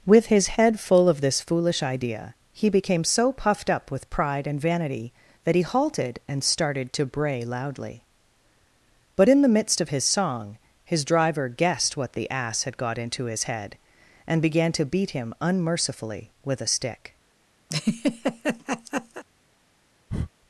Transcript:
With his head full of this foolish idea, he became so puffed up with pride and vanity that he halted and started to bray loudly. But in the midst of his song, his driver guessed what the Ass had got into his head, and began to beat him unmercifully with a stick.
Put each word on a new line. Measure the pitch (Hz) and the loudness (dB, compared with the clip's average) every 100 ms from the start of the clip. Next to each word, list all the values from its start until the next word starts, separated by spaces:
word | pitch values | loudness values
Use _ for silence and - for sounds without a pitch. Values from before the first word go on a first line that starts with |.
With | - 220 220 | 8 6 8
his | 208 185 | 2 4
head | - 226 214 | 4 4 2
full | - 180 180 | 4 6 6
of | 147 | 4
this | 139 - | 0 0
foolish | - 170 170 170 | -2 0 0 0
idea, | 139 131 123 107 - - _ | -4 -4 -4 -6 -12 -18 _
he | - 214 | -2 2
became | 196 - 175 | 2 2 0
so | 165 - 247 | 2 2 0
puffed | 269 214 202 - | 2 0 0 0
up | 156 - | -2 -4
with | 135 - | -10 -6
pride | - 147 139 143 | -2 0 -2 -4
and | 147 | -2
vanity | 160 170 156 113 120 _ _ _ | 0 0 -2 -6 -10 _ _ _
that | - | 0
he | 175 | 2
halted | 165 247 302 - 127 - - | 2 0 0 -2 -6 -6 -6
and | 139 | -4
started | - - 151 139 127 | -2 -2 -2 -2 -6
to | - | -4
bray | 135 139 147 127 | -4 -2 -2 -4
loudly. | 117 123 139 123 110 117 _ _ _ _ _ _ _ _ _ _ _ | -6 -6 -6 -8 -12 -12 _ _ _ _ _ _ _ _ _ _ _
But | - 202 | 4 6
in | 277 | 8
the | 277 | 6
midst | 214 - - | 4 2 -2
of | 165 | -2
his | 143 - | -2 0
song, | - 180 120 104 107 _ _ - | 0 -2 -4 -10 -16 _ _ -4
his | 170 | -4
driver | 139 165 160 151 131 | 2 2 2 0 -6
guessed | 120 175 139 - - | 0 0 0 -4 -4
what | 123 | -6
the | - 110 | -6 -6
Ass | 131 117 - | -4 -4 -4
had | 135 - | -6 -4
got | 120 113 | -4 -4
into | 117 - 120 | -6 -6 -6
his | 110 | -4
head, | - 113 101 - _ _ _ _ - | -4 -6 -8 -16 _ _ _ _ -2
and | 165 | 0
began | 160 160 165 | 2 2 2
to | 160 143 | 0 -2
beat | 185 196 | 0 -2
him | 143 117 - | -4 -8 -4
unmercifully | 165 185 165 170 - - 110 101 113 _ 139 | 0 0 0 -2 -4 -6 -10 -10 -14 _ -6
with | 131 | -4
a | 113 | -2
stick. | - 123 107 - _ _ _ _ _ _ 156 - - 285 - 262 247 302 - - 247 - 277 - - - _ _ _ _ _ _ _ _ - - _ | -2 -4 -8 -20 _ _ _ _ _ _ -2 -2 -2 -4 -2 -6 -4 -6 -6 -8 -8 -6 -10 -10 -20 -20 _ _ _ _ _ _ _ _ -6 -6 _